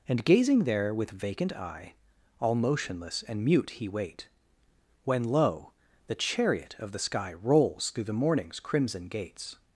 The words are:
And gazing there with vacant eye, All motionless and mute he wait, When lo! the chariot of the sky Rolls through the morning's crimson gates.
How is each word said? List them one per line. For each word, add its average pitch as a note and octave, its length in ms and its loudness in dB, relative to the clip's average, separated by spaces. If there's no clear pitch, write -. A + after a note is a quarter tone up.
And A#2+ 180 0
gazing A#3+ 380 6
there G#2+ 300 2
with A2 180 -2
vacant F#2+ 420 -4
eye, F2+ 400 -10
All A#2 160 2
motionless A2+ 720 -2
and G#2+ 180 -4
mute C#3+ 260 4
he - 160 -8
wait, G2 400 -6
When B2+ 200 0
lo! A#2 500 0
the A2+ 80 -2
chariot E3 640 -2
of G#2 120 -8
the G2 80 -8
sky G2 340 -4
Rolls A2+ 580 2
through A#2 140 -4
the G#2+ 80 -4
morning's A#2+ 460 0
crimson G#2+ 480 -2
gates. - 500 -10